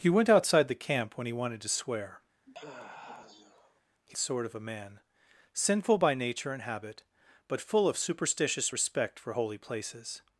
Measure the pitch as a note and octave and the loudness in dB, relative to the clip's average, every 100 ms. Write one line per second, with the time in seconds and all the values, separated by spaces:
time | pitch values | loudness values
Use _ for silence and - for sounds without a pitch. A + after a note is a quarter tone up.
0 | F3 F#3+ A#3 G#3+ - E3 C3 A#2+ - C3+ | 6 4 8 6 8 6 6 -2 0 0
1 | A2 - A#2+ A#2+ B2 A2+ G#2+ - - A2+ | 0 -6 -6 -2 -4 -4 -4 -4 -2 -4
2 | G2 - _ _ - - D3 - - - | -4 -12 _ _ -20 -16 -14 -14 -16 -16
3 | - - - - - _ _ _ _ _ | -16 -18 -20 -20 -20 _ _ _ _ _
4 | _ - - B2+ A2+ A2 A2 G#2+ G2+ G#2 | _ -6 -4 -2 -4 -8 -10 -10 -12 -18
5 | _ _ _ _ _ - - G#3 G#3+ G#3 | _ _ _ _ _ -2 2 2 4 4
6 | E3+ C3 A#2+ A#2+ C#3 C3+ A#2 A2 G#2+ - | 4 2 -2 -4 -8 -8 -8 -8 -10 -16
7 | _ _ _ _ _ C3+ - G#3+ F#3+ - | _ _ _ _ _ -6 2 4 4 2
8 | - E3 D#3+ - C#3+ - - B2 - - | -4 -2 -2 0 0 0 -4 -2 -2 0
9 | A2 - - A#2 A2 G#2 - A#2 - A#2 | -2 -4 -6 -2 -2 -4 -6 -8 -6 -12
10 | - - _ | -14 -16 _